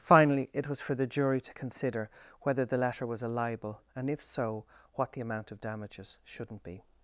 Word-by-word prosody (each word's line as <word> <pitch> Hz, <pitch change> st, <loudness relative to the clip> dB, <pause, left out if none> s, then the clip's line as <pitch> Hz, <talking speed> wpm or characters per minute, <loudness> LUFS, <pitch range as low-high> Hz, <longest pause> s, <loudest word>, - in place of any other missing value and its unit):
Finally 145 Hz, -5 st, +9 dB
it 145 Hz, +1 st, -2 dB
was 140 Hz, -2 st, -3 dB
for 140 Hz, -, -1 dB
the 135 Hz, 0 st, +2 dB
jury 135 Hz, +1 st, +3 dB
to -, -, -7 dB
consider 120 Hz, -4 st, -2 dB, 0.3 s
whether 135 Hz, -2 st, +2 dB
the 125 Hz, +1 st, +1 dB
letter 125 Hz, 0 st, +1 dB
was 115 Hz, +1 st, -4 dB
a 115 Hz, -, -2 dB
libel 115 Hz, -2 st, -3 dB
and 130 Hz, +2 st, -3 dB
if 150 Hz, 0 st, -2 dB
so 110 Hz, -1 st, -2 dB, 0.3 s
what 130 Hz, -1 st, 0 dB
the 135 Hz, -, -9 dB
amount 110 Hz, -2 st, -5 dB
of 105 Hz, -, -12 dB
damages 105 Hz, -3 st, -7 dB
shouldn't 105 Hz, -3 st, -10 dB
be. 85 Hz, +2 st, -13 dB
120 Hz, 205 wpm, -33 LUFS, 110-135 Hz, 0.3 s, Finally